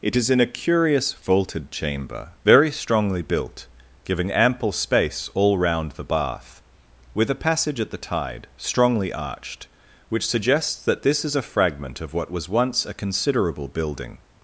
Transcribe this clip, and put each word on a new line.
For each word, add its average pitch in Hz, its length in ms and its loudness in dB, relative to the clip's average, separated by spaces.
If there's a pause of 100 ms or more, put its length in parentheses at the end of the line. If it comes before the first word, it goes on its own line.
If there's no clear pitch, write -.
It 107 140 -2
is 123 160 2
in 127 80 4
a 120 80 4
curious 160 640 0
vaulted 92 560 0
chamber, 69 600 -6 (140)
very 135 280 8
strongly 104 500 0
built, 78 460 -4 (360)
giving 90 280 -2
ample 117 400 2
space - 640 0
all 101 240 4
round 82 340 0
the - 140 -10
bath, 71 560 -4 (520)
with 110 160 2
a 131 60 0
passage 151 460 -2
at - 80 -2
the - 80 -8
tide, 65 580 -6
strongly 123 560 2
arched, - 560 -10 (400)
which 113 180 -2
suggests 123 600 0
that - 160 0
this 147 240 2
is 147 100 -4
a 131 60 0
fragment 71 580 -2
of 76 140 -10
what 85 180 -4
was 85 160 -4
once 120 380 -2
a 104 80 -10
considerable 95 760 -2
building. 67 520 -6 (240)